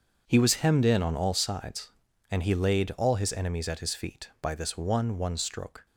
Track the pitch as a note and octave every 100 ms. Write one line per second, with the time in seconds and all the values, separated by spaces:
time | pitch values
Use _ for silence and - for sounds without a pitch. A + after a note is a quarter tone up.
0 | _ _ _ A#2+ A#2+ - D#3+ D3+ A#2 A2
1 | E2+ D#2 F#2 F2+ - F#2+ A2+ - - _
2 | _ _ _ F#2+ F2+ F2+ F#2+ G2 F#2+ -
3 | B2 A2+ G2+ - F2+ E2+ D#2+ E2 E2 -
4 | F2+ _ - _ D#2 D#2+ D#2+ - E2+ A2+
5 | A#2 F#2 F2+ E2+ - - F#2 - _